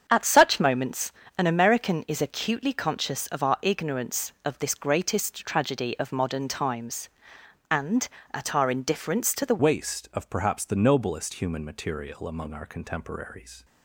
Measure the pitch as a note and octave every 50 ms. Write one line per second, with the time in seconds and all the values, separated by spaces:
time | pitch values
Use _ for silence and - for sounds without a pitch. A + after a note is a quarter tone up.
0 | _ - A#3 A3+ - - - - A3+ - - - E3+ C3+ B2+ B2 C3 B2 - -
1 | - - _ - - - _ - F3+ E3+ E3 F3 F3+ G3+ A#3+ A#3 - - F3+ D#3
2 | - - D#3 - D3+ - - - - - A3+ - - C#4 B3+ - - D#3+ D3 -
3 | - - C#3 - - - - C3+ C#3 C3+ C3+ - - F#3+ G3+ - E3 D3+ C#3 B2+
4 | A#2+ - - - - - _ _ - C#3+ C#3 _ D3 C3+ - - - C#3+ C#3+ E3+
5 | F#3 - - G3+ - - - - - - - E3 C#3 - C3+ - B2+ A#2+ - -
6 | C#3 - C3+ C3 C3 C3 - C3+ C3+ C3 - - D3 C3+ A#2+ A#2 A#2 A#2 - -
7 | - - _ _ _ - - - - - _ _ _ _ D#3+ D3 C#3 D#3 G#3+ B3+
8 | - - - - - _ - C#3 - - - D3 C3+ B2+ B2+ C3 C3 - D3+ -
9 | - - E3 A#3+ - - - - C#4+ - A#3+ E3 B2+ D#3 C#3 D#2 - - - -
10 | - - - - - _ - F#2 F#2 G#2 - - - - G#2 G2 G#2 C3 C#3+ C3+
11 | A2 F#2+ D#2+ D#2+ - - - - G2 F2 E2 D#2+ D2+ D2+ D#2 - - F2+ D#2 D2
12 | C#2+ C#2 C#2+ - E2+ E2+ D#2+ D#2+ D#2+ D2+ D2+ D2+ - - - E2+ E2 - E2+ E2
13 | - - D#2 D#2+ D#2+ - - F#2 - - - - - _ _ _